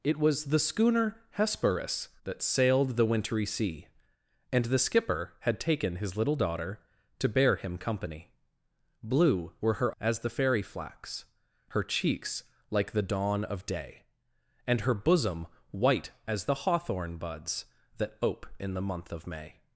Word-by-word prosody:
It 150 +2 +2
was 150 -1 +3
the 150 +2 +3
schooner 225 +8 +3
Hesperus, 215 - +1
That - - -7
sailed 130 0 +4
the 115 -1 +5
wintry 110 -1 +1
sea; 100 -6 -3 0.6
And 125 -1 +3
the 130 +2 +2
skipper 230 - +2
had 115 -3 0
taken 150 - 0
his 100 0 -5
little 130 +8 +2
daughter, 85 - -2 0.4
To - - +2
bear 130 +4 +5
him 90 -2 -6
company. 90 -5 -6 0.7
Blue 120 - +3
were 110 0 +3
her 120 0 0
as 115 0 +1
the 120 - -2
fairy 125 -2 +2
flax, - - -9 0.4
Her - - 0
cheeks - - -1 0.3
like 105 -2 +1
the 105 - +2
dawn 100 +1 0
of 100 -2 -6
day, - - -7 0.6
And 125 -2 +2
her 125 +3 +3
bosom 100 - +2 0.2
white - - +2
as 110 -4 -2
the 140 -1 0
hawthorn 95 - -1
buds 80 -2 -5 0.3
That - - -3
ope - - -1
in 95 -1 -5
the 95 - -2
month 90 -3 -5
of 85 0 -9
May. 80 -3 -10
110 Hz, 155 wpm, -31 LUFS, 95-140 Hz, 0.7 s, the